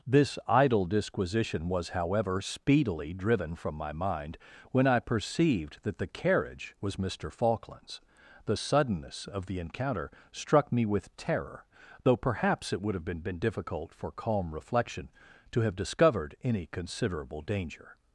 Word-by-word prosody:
This 145 +1 +5
idle 115 -9 +6
disquisition 100 -2 -1
was 90 -2 -1
however 95 +2 0
speedily 105 - +2
driven 95 -2 +1
from 80 -2 -6
my 75 0 -6
mind 80 -2 -4 0.3
when 130 +1 +5
I 125 -3 +6
perceived 110 - 0
that - - -4
the - - -2
carriage 65 +2 0
was 100 -1 -4
Mister 95 -2 -4
Falkland's. 115 -2 -2 0.4
The - - +1
suddenness 105 - 0
of 95 -2 -7
the 95 -3 -5
encounter 85 -3 -4 0.2
struck 150 -2 +4
me 120 -1 +3
with 100 -4 -2
terror, - - -3 0.4
though - - +6
perhaps - - 0
it - - -2
would 105 0 -2
have 85 -4 -6
been 85 -2 -5
been 95 -3 -5
difficult - - -3
for - - -8
calm 100 -8 -2
reflection 120 +9 -2 0.4
to - - +2
have 110 -1 0
discovered 165 -2 +3
any 110 -10 -1
considerable 80 -2 -5
danger. 90 -1 -6
95 Hz, 150 wpm, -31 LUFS, 85-115 Hz, 0.4 s, idle